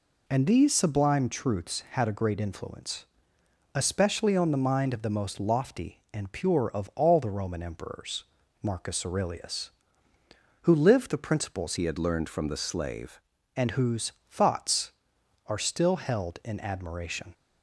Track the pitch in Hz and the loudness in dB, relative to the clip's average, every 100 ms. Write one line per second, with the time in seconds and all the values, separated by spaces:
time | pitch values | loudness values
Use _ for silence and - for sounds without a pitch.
0 | _ _ _ 135 139 247 285 - 175 139 | _ _ _ 2 4 6 6 4 2 4
1 | 147 143 120 - 135 98 - - - - | 4 4 2 -2 0 0 -2 -10 -6 -2
2 | 110 98 110 104 104 - - - - - | -2 0 0 0 -4 -6 -12 -12 -10 -12
3 | - _ _ _ _ _ _ 139 - - | -14 _ _ _ _ _ _ -2 -2 2
4 | 202 - 214 190 170 139 131 135 135 117 | 2 4 2 4 2 2 2 2 0 -2
5 | 110 104 98 - 101 120 131 - 85 - | -2 -2 -2 -4 0 0 0 -10 -10 -12
6 | _ 107 95 - 185 165 113 101 101 - | _ -8 -8 -2 2 2 2 -2 -6 2
7 | 156 165 123 98 95 87 85 78 - - | 4 6 4 -4 -4 -6 -8 -10 -10 -10
8 | - - - _ _ _ 107 92 - - | -10 -10 -12 _ _ _ -4 -4 -6 -6
9 | 90 92 90 87 - - - _ _ _ | -2 -2 -2 -6 -10 -10 -10 _ _ _
10 | _ _ _ - _ _ - 160 165 262 | _ _ _ -20 _ _ 4 6 8 6
11 | - - - 156 - - 78 - 82 80 | 4 -6 0 -2 -2 -6 -4 -2 -2 0
12 | 85 82 78 - 78 73 - 87 71 57 | 0 0 -2 -4 -4 -4 -4 -4 -4 -6
13 | 58 - _ _ _ - 123 113 123 113 | -12 -18 _ _ _ -2 -2 0 0 0
14 | - _ _ - 196 - - - - _ | -6 _ _ 2 2 2 -2 -2 -4 _
15 | _ _ _ _ - 107 - - 170 185 | _ _ _ _ -8 -4 -4 0 0 0
16 | - 113 87 - 120 101 101 92 90 85 | -2 -2 -4 -8 -8 -8 -6 -6 -6 -8
17 | 85 - 92 - _ _ | -6 -8 -10 -20 _ _